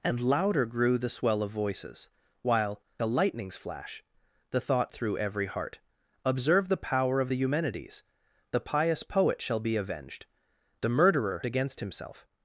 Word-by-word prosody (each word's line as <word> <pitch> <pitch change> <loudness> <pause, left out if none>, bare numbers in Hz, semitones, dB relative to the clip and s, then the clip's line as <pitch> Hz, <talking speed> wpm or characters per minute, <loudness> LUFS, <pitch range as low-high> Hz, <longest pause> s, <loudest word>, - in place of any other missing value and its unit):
And 120 - +1
louder 140 +4 +3
grew 120 +2 +2
the 125 0 -3
swell 110 -3 +1
of 100 - -4
voices, 105 -2 -5 0.3
while 110 -4 +1 0.2
a 115 - +1
lightning's 115 - 0
flash - - -9 0.5
the 125 - +1
thought 125 -1 0
through 110 -4 -3
every 100 -1 -1
heart, - - -6 0.5
"Observe 150 +9 +3
the 190 - +3
power 130 0 +1
of 130 0 -2
the 130 - 0
Eumenides! 145 +4 -2 0.5
The - - +1
pious 155 +1 +1
poet 195 -1 +2
shall 115 -3 0
be 115 0 -1
avenged! 75 -9 -6 0.5
the 115 - +1
murderer 125 - +4
against 130 +2 -1
himself. 100 -4 -8
125 Hz, 155 wpm, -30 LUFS, 110-135 Hz, 0.5 s, murderer